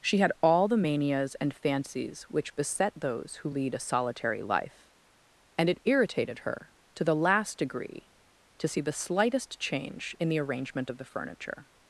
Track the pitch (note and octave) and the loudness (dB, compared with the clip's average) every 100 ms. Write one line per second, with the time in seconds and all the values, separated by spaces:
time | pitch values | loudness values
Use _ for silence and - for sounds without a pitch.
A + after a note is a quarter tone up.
0 | - G3 F#3+ - E3 E3 G#3 A#3 E3 D3 | 2 4 4 4 6 6 6 4 4 2
1 | C#3+ C#3 C#3 - D3 - D3 C#3 C#3 B2+ | 2 2 0 -2 -2 0 0 0 -2 -6
2 | A2+ - - D#3 - - D3 - G3+ D#3+ | -6 -8 -4 -4 -2 -4 -4 0 0 0
3 | D3 A#2 - - D#3 C3+ C3+ B2 - B2 | -4 -4 -8 -8 -4 -2 -2 -4 -2 0
4 | B2 A#2+ A#2 G#2 G2+ F#2 - - - _ | 0 -2 -4 -4 0 -2 -2 -16 -20 _
5 | _ _ _ _ _ - E3+ F3 G#3+ C#4 | _ _ _ _ _ 0 0 2 2 4
6 | G#3+ - A#2+ A#2+ - - - _ _ - | 2 0 -2 -4 -6 -8 -10 _ _ -2
7 | E3 D#3 E3+ G3+ G#3+ - C3+ B2+ - - | 2 4 4 4 0 -4 -4 -4 -8 -12
8 | _ _ _ _ _ _ D#3+ - C#3+ - | _ _ _ _ _ _ -2 0 -2 -4
9 | - F3+ A#3 C4 - - - C3+ - - | -2 2 2 2 -4 -8 -4 -4 -6 -10
10 | - - E3 D#3 C#3+ B2+ C3+ C#3 C3 B2+ | -12 -2 0 0 0 -4 -4 -4 -6 -8
11 | C3 - - - - - - _ | -8 -8 -8 -10 -10 -12 -14 _